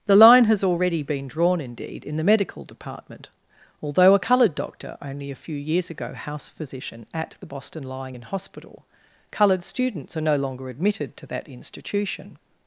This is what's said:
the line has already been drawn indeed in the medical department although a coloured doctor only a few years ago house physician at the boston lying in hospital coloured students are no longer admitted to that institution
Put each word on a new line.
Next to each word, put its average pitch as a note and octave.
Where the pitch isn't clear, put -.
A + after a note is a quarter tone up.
the G3
line A#3
has G#3
already F3
been C#3
drawn E3+
indeed A#2+
in D3+
the D#3
medical E3+
department -
although F3+
a G3
coloured A#3+
doctor -
only C#3
a C3
few D#3
years D#3
ago B2
house D3
physician B2+
at -
the E3+
boston D3
lying C3
in A#2+
hospital -
coloured F#3+
students A3
are D#3+
no D#3
longer C3
admitted D3
to -
that B2+
institution D3+